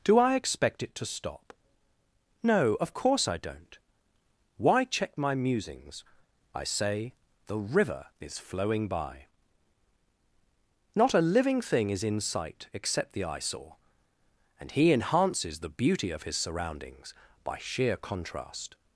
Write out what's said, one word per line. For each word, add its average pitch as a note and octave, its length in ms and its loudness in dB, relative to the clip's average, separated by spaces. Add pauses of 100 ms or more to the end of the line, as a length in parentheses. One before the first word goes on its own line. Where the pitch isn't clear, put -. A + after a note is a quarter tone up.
Do G#3+ 140 8
I B3+ 180 6
expect - 460 0
it - 140 -8
to - 100 -6
stop? - 480 -10 (880)
No, F#3 400 4
of E3+ 120 -4
course - 340 2
I F2 100 -2
don't. D2+ 400 -14 (800)
Why F#3 260 4
check - 340 -4
my C#3+ 180 0
musings? F2+ 680 -4 (520)
I C2+ 80 -6
say, G#2 500 -2 (340)
the G#2 100 -4
river G#2+ 480 0 (140)
is D2 200 -12
flowing G#2+ 480 -2
by. C#2+ 400 -6 (1700)
Not A3 180 4
a F#3 80 6
living B3+ 400 2
thing A2 280 0
is G2+ 140 -2
in G#2+ 160 0
sight - 540 -6
except - 400 -4
the G2 100 -4
Eyesore; D2 520 -8 (840)
and - 120 -14
he D#3+ 200 6
enhances C3+ 680 0
the E2 100 -10
beauty A#2+ 420 0
of D#2 120 -8
his D#2 120 -8
surroundings D#2 760 -8 (300)
by - 160 -6
sheer B2 360 -2
contrast. - 800 -10 (200)